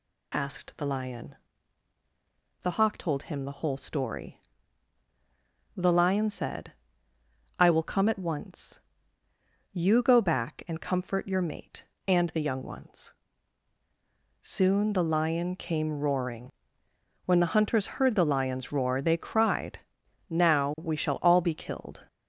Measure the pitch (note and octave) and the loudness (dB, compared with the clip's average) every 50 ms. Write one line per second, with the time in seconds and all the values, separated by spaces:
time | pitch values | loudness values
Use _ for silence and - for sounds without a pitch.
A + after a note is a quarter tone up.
0 | _ _ _ _ _ _ - D#3 C#3+ C#3 - - - - - - D3+ C#3+ C#3 C3 | _ _ _ _ _ _ -4 -4 -2 -2 -6 -10 -12 -14 -8 -4 -2 -2 -2 -2
1 | C3 B2+ B2 A#2 A#2+ C#3+ - _ _ _ _ _ _ _ _ _ _ _ _ _ | -4 -6 -8 -8 -10 -12 -14 _ _ _ _ _ _ _ _ _ _ _ _ _
2 | _ _ _ _ _ _ _ _ _ _ _ _ - F3+ E3+ - A3 G#3+ - - | _ _ _ _ _ _ _ _ _ _ _ _ -6 -4 0 2 0 0 0 -4
3 | - F3 C#3+ C#3 - - C#3+ C#3+ C3+ C3+ C#3 - - D3+ C3+ C3+ - - - C#3+ | -2 -2 -2 -2 -2 -6 -6 -4 -4 -6 -6 -4 -4 -4 -2 -4 -6 -4 -2 -2
4 | C3 A2+ G2 C2+ - - C#3 _ _ _ _ _ _ _ _ _ _ _ _ _ | -2 -2 -4 -6 -8 -10 -14 _ _ _ _ _ _ _ _ _ _ _ _ _
5 | _ _ _ _ _ _ _ _ _ _ _ _ _ _ _ G3+ F3 F3+ E3+ F3 | _ _ _ _ _ _ _ _ _ _ _ _ _ _ _ 0 2 4 4 6
6 | F3 F3+ G3 G#3 G#3+ G#3+ - - D#3 C3 - - - - - _ _ _ _ _ | 4 4 2 2 0 -2 -2 -2 -4 -4 -4 -8 -10 -12 -20 _ _ _ _ _
7 | _ _ _ _ _ _ _ _ _ _ _ - F3 F3+ D#3+ D#3+ D#3+ - - G3 | _ _ _ _ _ _ _ _ _ _ _ 4 4 4 4 2 0 0 0 2
8 | G3 G#3+ G#3+ - F#3 E3+ D#3 D3 - - - - - - - - _ _ _ _ | 2 2 0 -2 -4 -4 -4 -4 -6 -10 -12 -12 -14 -14 -14 -18 _ _ _ _
9 | _ _ _ _ _ _ _ _ _ _ _ _ _ _ _ F3+ E3 F#3+ G#3+ B3 | _ _ _ _ _ _ _ _ _ _ _ _ _ _ _ 0 2 4 4 4
10 | A#3+ - B3 A#3+ G#3 F3+ D3+ B2 A#2 - _ - - - E3 D#3+ - - F3+ F#3 | 6 6 6 6 6 4 0 0 -2 -4 _ -14 -8 -6 -6 -6 -2 -2 -2 -2
11 | F3+ - - F#3+ - - F#3+ F#3 F3+ D#3+ - - - _ - - - _ _ _ | -2 -2 -4 -4 -4 -2 -2 -2 -2 -2 -4 -8 -12 _ -14 -14 -14 _ _ _
12 | _ - F#3 F3 F3 D#3+ - E3 D3 C#3+ C3 C3+ B2+ A2 - - - - - - | _ 2 2 2 2 2 0 -2 -2 -2 -2 -4 -6 -8 -10 -12 -12 -16 -18 -18
13 | - - _ _ _ _ _ _ _ _ _ _ _ _ _ _ _ _ _ _ | -18 -18 _ _ _ _ _ _ _ _ _ _ _ _ _ _ _ _ _ _
14 | _ _ _ _ _ _ _ _ - - - - F#3 F#3 G3 G3+ G#3 G#3+ G3+ F#3+ | _ _ _ _ _ _ _ _ -8 -6 0 2 4 4 4 2 0 0 0 0
15 | E3+ D#3+ D#3+ D#3 D#3 D#3+ E3 E3+ F3 F3+ F#3 - - - F3 D#3 D#3 D#3 D3+ C#3+ | 0 2 2 0 0 0 0 0 -2 -2 -4 -6 -4 -2 -2 0 0 0 -2 0
16 | C#3+ D3 C#3 C3+ B2 B2+ A#2+ A#2 B2 - _ _ _ _ _ _ _ _ _ _ | 0 0 0 0 -2 -4 -6 -8 -12 -16 _ _ _ _ _ _ _ _ _ _
17 | _ _ _ _ _ - F3+ F3 F3 E3 - G#3+ G#3+ - - G#3+ G3 - - - | _ _ _ _ _ 4 4 4 4 4 4 2 2 4 2 0 0 -2 -2 2
18 | C4+ C4 G#3+ G3 E3+ D3 C#3+ C3+ C3 C3 B2+ C3 C3 - D3 C#3+ B2+ B2+ B2+ C3+ | 2 2 4 4 2 2 2 0 0 -2 -2 -4 -4 -4 -2 0 0 0 0 0
19 | C#3+ D#3+ E3 E3 - - - A3 A3+ G#3 E3 - D2 E2+ - - _ _ _ _ | 2 0 0 0 -2 -2 0 2 2 2 0 -2 -4 -6 -10 -14 _ _ _ _
20 | _ _ _ _ _ _ E3 E3+ F3 E3+ D#3 C#3+ C#3+ C#3+ D3+ - E3+ E3 D#3 D3+ | _ _ _ _ _ _ 0 2 4 4 4 2 0 -2 -4 -4 -4 -4 -2 -2
21 | - D#3 C3+ - - F3 F3 F3+ E3+ F3 D#3 - - - - - - - - - | 0 -2 -2 2 4 4 4 6 4 0 -4 -4 -6 -8 -8 -8 -8 -12 -16 -16
22 | - _ _ _ _ | -20 _ _ _ _